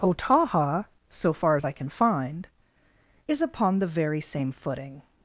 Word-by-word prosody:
Otaha, 185 - +3 0.2
so 170 - +1
far 155 -1 +3
as 145 +1 -1
I 135 - -1
can 135 -1 -9
find, 175 - 0 0.8
is 300 0 +1
upon 195 - +1
the 195 - 0
very 155 -2 -1
same 145 -3 -3
footing. 135 +1 -9
155 Hz, 150 wpm, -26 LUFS, 140-195 Hz, 0.8 s, Otaha